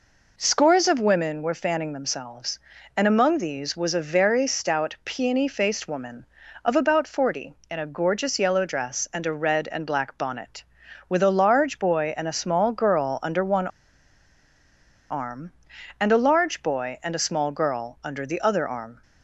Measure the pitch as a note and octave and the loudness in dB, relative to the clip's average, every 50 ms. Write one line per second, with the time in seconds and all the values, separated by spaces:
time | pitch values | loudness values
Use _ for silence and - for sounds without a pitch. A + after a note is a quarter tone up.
0 | _ _ _ _ _ _ _ _ - - - - C#4+ D#4 F4 F#4 F4 F4+ E4 B3 | _ _ _ _ _ _ _ _ -4 -2 2 4 6 6 6 6 4 2 2 2
1 | G#3+ G#3 G3 F3 E3 D#3 D3+ D3+ D3+ E3 E3 - - F3 E3+ D#3+ D#3+ D#3 D3 C#3 | 4 2 2 2 2 -2 -4 -4 -4 -4 -6 -2 -2 -2 -2 -2 -2 -4 -6 -8
2 | C#3 C#3 - C#3 B2+ A#2+ A#2+ - - - - - _ - - - - - _ - | -6 -6 -6 -6 -8 -12 -16 -10 -8 -8 -8 -8 _ -20 -20 -20 -20 -6 _ 2
3 | G3+ G#3 G#3+ A3 A#3+ D4+ F4 D4+ F#3+ D#3 C#3+ C#3 C#3+ C#3+ - E3+ F3 E3+ E3+ F3 | 4 4 6 6 6 4 4 2 -2 -4 -4 -6 -8 -8 -4 -2 -2 0 0 -2
4 | D#3 D3+ E3 F3+ F#3+ G#3 A#3 B3 C4+ B3+ - - - F3 D#3+ D#3 D#3 D#3+ - _ | -2 2 2 4 4 4 4 2 0 0 -2 -4 -2 -2 0 0 -2 -4 -6 _
5 | _ - - - B3+ B3 B3 C4 C#4 C4+ - - G3 G3+ A3 - - - D3+ C3+ | _ -10 -4 -2 -2 0 2 0 0 0 0 0 0 0 0 -4 -8 -8 -8 -8
6 | B2+ B2 A#2+ A#2+ - _ _ - - - - - _ A#3 A#3+ D#4 C4 D#4 D#4 D#4 | -8 -12 -14 -16 -20 _ _ -20 -20 -20 -20 -4 _ 2 2 4 4 4 2 2
7 | D4 - - - C4+ A#3+ E3 C#3+ - - - _ _ _ E3+ D#3+ D#3 D3+ C#3+ E3+ | 0 0 -2 0 0 0 0 -4 -10 -12 -18 _ _ _ -8 -8 -8 -8 -4 0
8 | E3+ F3+ G3+ G3+ - C#4 - - G3 F#3 F#3 F#3+ F#3+ E3+ - C#3 B2 B2 - - | 0 0 0 0 -2 -4 0 0 2 2 2 0 0 0 -2 -4 -4 -4 -6 -8
9 | - - - E3+ E3 E3 D#3 D3 D#3 D#3 D#3 D#3 D#3 - - D#3+ D#3 D3+ D3 C#3 | -8 -6 -6 -4 -4 -4 -4 0 0 0 0 0 -2 -4 -8 -8 -4 -2 -2 -2
10 | C3+ - - _ C#3+ C3 B2+ A#2+ - _ _ - _ _ _ _ - - - - | -2 -4 -6 _ -6 -6 -4 -8 -12 _ _ -20 _ _ _ _ -20 -20 -20 -20
11 | - _ F3+ F3+ F#3+ G3 F#3+ F#3+ F#3+ G3+ A#3 C4+ D#4 C#4 - _ G3 F3+ E3+ D#3+ | -6 _ 0 4 4 4 4 4 4 6 6 4 4 2 0 _ 0 2 2 2
12 | D#3 D3+ D#3 - D#3+ D#3+ D#3 - - F3+ E3+ F3 G3+ A#3 A#3 - A3+ G#3 F#3 D#3 | 0 -2 -2 -4 -6 -4 -6 -4 -4 0 2 2 2 2 0 2 2 2 4 2
13 | C#3 C3+ C3+ - - D#3+ E3 F3+ F#3+ F#3+ G3+ F#3+ F#3 - _ _ _ _ _ _ | 2 0 -2 -4 -4 -2 -2 -2 0 2 0 0 0 -4 _ _ _ _ _ _
14 | _ _ _ _ _ _ _ _ _ _ _ _ _ _ _ _ _ _ _ _ | _ _ _ _ _ _ _ _ _ _ _ _ _ _ _ _ _ _ _ _
15 | _ _ D3 C#3+ B2+ B2 A#2+ B2+ D#3+ F3+ _ _ _ _ - - - - - _ | _ _ -8 -6 -6 -8 -10 -12 -14 -16 _ _ _ _ -20 -20 -20 -20 -6 _
16 | G#3 G#3 A3+ A#3 A#3+ C4+ D4+ E4 F4+ D#4+ - - - D#3+ C#3 B2+ B2 B2+ B2+ - | 2 4 4 4 6 4 4 4 2 0 -4 -4 -4 -2 -2 -2 -4 -6 -8 -8
17 | - C#3 E3 D#3+ - - D#3+ D#3 D3 D3 C#3+ D3+ D#3+ C#3+ C3 A#2+ A#2 A#2+ - _ | -8 -6 -4 -2 -4 -2 0 -2 -2 -2 0 0 0 0 0 -2 -6 -10 -12 _
18 | - D#3 C#3 C#3 C#3 C3+ E3 F3 - A3 G#3 F3+ D3 G2+ B2 A#2+ A2+ A2+ A#2+ - | -12 -10 -8 -8 -6 -6 -6 0 0 0 2 2 -2 -2 -6 -8 -10 -12 -16 -20
19 | _ _ _ _ | _ _ _ _